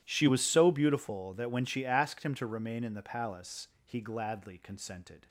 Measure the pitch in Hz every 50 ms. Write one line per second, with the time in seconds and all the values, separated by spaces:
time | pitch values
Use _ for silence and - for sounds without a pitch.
0 | _ - - - 151 143 131 127 - - - 160 170 180 160 143 147 151 139 -
1 | - - 107 95 92 95 95 104 120 120 120 123 127 - - 135 131 127 127 135
2 | 151 143 - - - 151 135 - 127 110 110 113 110 113 113 117 120 113 104 104
3 | 98 - - 120 117 110 92 90 90 - - - - _ _ _ _ _ - 123
4 | 107 110 110 117 110 107 110 101 92 101 92 87 - - 101 95 - - 95 90
5 | 90 - 85 76 _ _